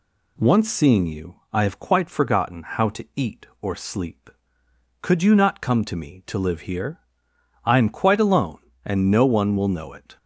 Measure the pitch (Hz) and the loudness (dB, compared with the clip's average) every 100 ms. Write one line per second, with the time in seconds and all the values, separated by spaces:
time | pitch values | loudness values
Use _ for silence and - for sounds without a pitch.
0 | _ _ _ _ 110 196 214 - 147 107 | _ _ _ _ 4 4 2 2 4 4
1 | 87 78 80 - _ 107 101 - - 190 | 0 -6 -14 -20 _ -2 -2 -4 0 0
2 | 175 - 120 104 - 85 80 - 110 - | 0 -4 0 0 -2 -10 -10 -2 -2 -2
3 | - - 120 - - _ 101 85 - 104 | -10 -6 -6 -8 -20 _ -8 -8 -8 -8
4 | 87 - - _ _ _ _ _ _ _ | -8 -10 -20 _ _ _ _ _ _ _
5 | - 180 196 208 196 - - 120 - - | -2 2 4 4 2 -2 -2 -2 -2 -8
6 | 76 92 - 104 92 82 - 90 117 170 | -10 -16 -8 -4 -2 -4 -6 -8 -8 -10
7 | _ _ _ _ _ _ - 127 110 - | _ _ _ _ _ _ 2 2 2 2
8 | 190 202 214 180 92 - _ _ - 98 | 2 2 2 2 0 -10 _ _ -4 0
9 | 95 107 131 110 101 101 101 87 73 78 | 2 4 4 2 0 0 -2 -4 -8 -16
10 | _ - | _ -20